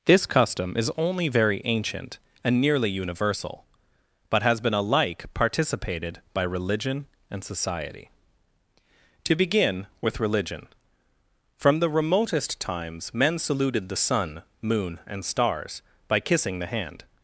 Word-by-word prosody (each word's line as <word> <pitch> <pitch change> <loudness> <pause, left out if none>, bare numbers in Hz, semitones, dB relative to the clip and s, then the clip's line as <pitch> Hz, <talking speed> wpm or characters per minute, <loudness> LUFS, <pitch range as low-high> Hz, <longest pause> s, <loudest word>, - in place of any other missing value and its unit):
This 185 +3 +8
custom 90 -8 +2
is 115 0 +1
only 175 +1 0
very 110 -7 +3
ancient, 115 -3 -2 0.3
and 125 +1 +3
nearly 140 -5 +3
universal, 95 +1 -3 0.6
but - - +3
has 120 -1 +4
been 120 -1 0
alike 100 -4 +1
participated 85 -1 -1
by 95 - 0
religion 105 +10 -2 0.2
and 100 -1 -8
society. 90 -6 -5 1.2
To 165 - +4
begin 170 - +2
with 115 +2 -1
religion. 105 -2 -1 0.9
From 145 +2 +4
the 170 0 +3
remotest 160 - +1
times 85 -2 -6
men 155 +8 +3
saluted 135 - -1
the 95 - -4
sun, 90 - +1 0.2
moon, 105 -6 -2
and 100 -3 -8
stars, - - -1 0.3
by - - +3
kissing 90 -1 0
the 90 - -4
hand. 95 -5 -6
110 Hz, 130 wpm, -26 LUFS, 95-140 Hz, 1.2 s, This